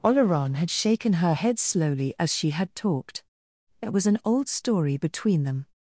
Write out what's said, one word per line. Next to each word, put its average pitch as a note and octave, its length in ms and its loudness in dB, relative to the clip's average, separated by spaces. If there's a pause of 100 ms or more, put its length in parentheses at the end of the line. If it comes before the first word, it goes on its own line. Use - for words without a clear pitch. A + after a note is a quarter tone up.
Oleron F3 520 4
had E3 160 -2
shaken A3 440 0
her E3+ 200 2
head A3+ 260 0
slowly C#3+ 640 0
as E3 140 0
she D#3 180 0
had F3+ 240 -4
talked. - 480 -4 (580)
It G#3 120 -6
was G3 160 0
an G#3 180 4
old B3+ 240 0
story D#3 480 0
between D#3+ 480 0
them. C3+ 220 -4 (220)